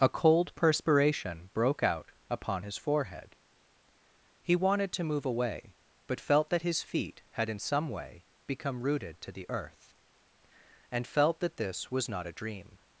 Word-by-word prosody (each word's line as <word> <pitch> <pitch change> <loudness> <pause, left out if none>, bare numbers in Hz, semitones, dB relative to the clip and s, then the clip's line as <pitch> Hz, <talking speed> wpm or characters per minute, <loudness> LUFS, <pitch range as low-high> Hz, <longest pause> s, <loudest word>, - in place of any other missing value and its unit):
A 130 - +8
cold 165 +2 +5
perspiration 145 - +3
broke 125 +6 +2
out - - +1 0.2
upon 95 -2 -3
his 100 0 -6
forehead. 150 -2 -2 1.1
He 175 0 +4
wanted 195 +1 +2
to 175 - 0
move 150 -2 -1
away, 120 -3 -2 0.3
but - - -3
felt 150 +3 +4
that 175 -1 +2
his 170 -1 0
feet - - -4
had 115 0 -1
in 110 - -4
some 145 +8 0
way 85 - -9 0.2
become 135 -2 -4
rooted 135 - -2
to - - -9
the 95 - -10
earth. - - -7 1.0
And 120 0 -1
felt 150 +6 +3
that 175 - -2
this 95 - -4
was 130 -1 0
not 90 -4 -4
a 85 - -7
dream. 105 +1 -9
140 Hz, 160 wpm, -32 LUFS, 110-160 Hz, 1.1 s, A